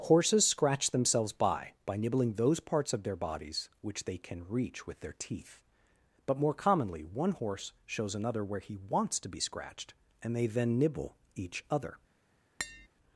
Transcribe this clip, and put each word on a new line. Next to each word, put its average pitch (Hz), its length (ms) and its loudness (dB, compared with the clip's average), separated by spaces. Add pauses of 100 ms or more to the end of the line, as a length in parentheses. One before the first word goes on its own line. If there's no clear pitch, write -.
Horses 196 460 6
scratch - 440 2
themselves 120 440 2
by 90 400 0 (100)
by 101 140 -4
nibbling 117 360 0
those 123 240 4
parts - 360 -2
of 101 100 -6
their 101 120 -2
bodies 78 520 -6 (140)
which - 240 -8
they 92 100 -4
can 87 320 -10
reach 117 380 -4
with - 140 -12
their - 120 -10
teeth; - 500 -10 (640)
but 135 120 0
more 147 160 2
commonly 110 500 2
one 127 280 -2
horse 104 420 -6 (120)
shows 104 280 -4
another 110 280 -2
where 98 200 -4
he 104 160 -10
wants 156 420 -2
to - 80 -10
be 85 120 -10
scratched, - 520 -8 (300)
and 117 120 -2
they 120 120 2
then 117 320 2
nibble 143 400 0 (180)
each - 340 -8
other. - 280 -2 (1200)